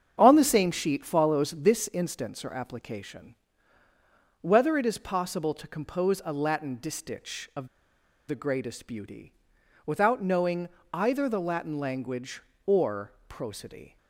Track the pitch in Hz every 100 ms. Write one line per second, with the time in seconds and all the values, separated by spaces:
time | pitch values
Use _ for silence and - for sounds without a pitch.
0 | _ - 220 302 277 220 180 - 160 139
1 | - 170 156 151 147 160 160 226 - 175
2 | 175 - 110 90 - 127 120 120 - 107
3 | 98 - - - _ _ _ _ _ _
4 | _ _ _ _ 170 214 277 302 240 -
5 | - 190 180 180 156 147 - 156 143 180
6 | 185 190 165 143 151 156 151 120 156 -
7 | - 107 - - - 143 131 _ _ _
8 | _ _ - 139 143 131 120 - - 113
9 | 104 107 - _ _ _ _ _ - 151
10 | 208 247 185 180 175 175 175 - _ 165
11 | 214 269 277 214 175 170 165 147 139 131
12 | 131 127 131 - _ _ - 196 131 104
13 | 101 _ _ - 123 101 - - 76 _